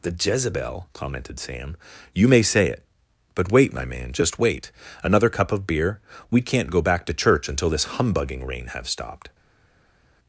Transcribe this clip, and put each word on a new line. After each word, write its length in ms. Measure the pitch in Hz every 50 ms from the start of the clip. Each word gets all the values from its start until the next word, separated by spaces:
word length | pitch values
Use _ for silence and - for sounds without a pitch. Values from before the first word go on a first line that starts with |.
"The 140 | - 90 85
jezebel!" 720 | 85 - 98 107 131 127 117 - 69 62 58 60 - 92 _ _
commented 460 | - - 69 67 62 - - - -
Sam. 380 | - - 64 62 64 71 85 _ - - - - - _ _
"You 120 | 90 104
may 140 | 127 135 120
say 260 | 104 - - 110 95
it; 160 | 67 53 - _ _ _ _ _ _ _ _ _ _ _
but 160 | - 90 87
wait, 200 | - 131 139 -
my 140 | - 65 64
man, 280 | 62 62 62 62 62 71
just 260 | - 85 - - -
wait. 320 | 113 113 78 - - - _ - - - - - -
Another 260 | 90 98 104 104 92
cup 220 | - - 98 -
of 160 | 110 101 98
beer? 320 | - 82 76 80 92 110 - _ _ - - - _
We 100 | 117 123
can't 300 | 123 - - 127 85 69
go 100 | 90 87
back 240 | 76 92 87 87 -
to 80 | - 78
church 340 | - - 117 92 78 -
until 220 | - 71 76 - 82
this 300 | 78 76 - - - -
humbugging 440 | 127 120 87 78 71 64 64 65 65
rain 240 | 65 64 62 62
have 220 | 58 - 64 60 -
stopped." 400 | - - 57 53 - _ - - _ _ _ _ _ _ _ _ _ _ _ _ _ _ _ _ _ _ _